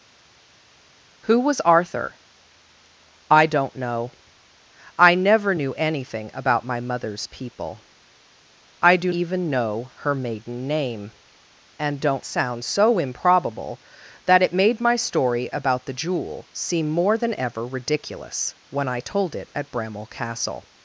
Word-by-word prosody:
"Who 225 +2 +5
was 285 - +1
Arthur?" 170 - +3 1.1
"I 155 +1 +9
don't 145 -4 -1
know. 120 -1 -5 0.9
I 175 0 +10
never 200 +2 +4
knew 140 -6 -2
anything 130 -9 -4
about 120 - +1
my 120 -1 -3
mother's 120 -4 -5
people. 125 -2 -11 1.0
I 175 +1 +9
do 180 0 -1
even 175 -1 -2
know 120 -1 -2 0.2
her 145 - +2
maiden 120 0 -7
name. 120 -9 -3 0.7
And 145 -1 -2
don't 135 -2 -1
sounds 120 -1 -3
so 215 +1 +4
improbable, 165 0 0 0.4
that 185 0 +6
it 180 - +3
made 215 +5 +3
my 240 0 +3
story 125 - 0
about 130 -3 -1
the 135 - -6
jewel 165 +7 -5
seem 165 -3 -2
more 175 +8 +2
than 230 -1 -2
ever 120 -2 -4
ridiculous, 130 +4 -4
when 140 0 -3
I 125 -1 -3
told 195 -1 -3
it - - -9
at 145 0 -6
Bramwell 110 -3 -6
Castle." 115 0 -6
140 Hz, 130 wpm, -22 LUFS, 125-180 Hz, 1.1 s, I